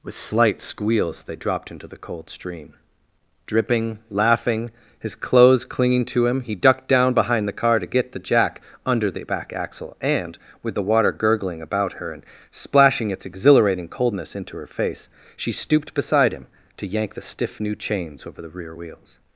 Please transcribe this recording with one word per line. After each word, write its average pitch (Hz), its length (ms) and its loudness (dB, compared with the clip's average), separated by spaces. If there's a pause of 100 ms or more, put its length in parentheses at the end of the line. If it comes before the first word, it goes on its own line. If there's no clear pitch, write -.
With 101 120 -10
slight 110 460 0
squeals 104 600 -2
they 82 140 -10
dropped 90 340 -4
into 80 160 -12
the 85 120 -14
cold 85 300 -10
stream. 85 460 -10 (720)
Dripping, 113 540 0 (100)
laughing, 113 640 0 (260)
his - 160 -6
clothes 123 500 6
clinging 123 420 0
to 120 200 2
him, 127 160 0
he 117 160 -6
ducked 131 320 2
down 127 260 2
behind 110 360 2
the - 100 -10
car 117 220 2
to 87 60 -6
get 123 260 -2
the 98 60 -8
jack 110 420 0 (240)
under 110 260 0
the 90 140 -8
back - 260 -6
axle, - 480 -8
and 110 380 -4 (260)
with 110 120 -4
the 104 80 -2
water 107 280 4
gurgling 98 500 0
about 98 320 -2
her 85 200 -10
and 73 120 -16 (240)
splashing 135 600 2
its - 140 -6
exhilarating 95 640 4
coldness 104 480 -4
into 92 180 -8
her 78 120 -10
face, - 420 -4 (260)
she - 160 -4
stooped - 440 0
beside 139 380 2
him 67 140 -14 (300)
to 104 100 -6
yank 107 280 -4
the - 60 -8
stiff - 380 -6
new 107 160 -2
chains 82 500 -6
over 85 160 -12
the 82 80 -10
rear 82 280 -10
wheels. 85 440 -14 (160)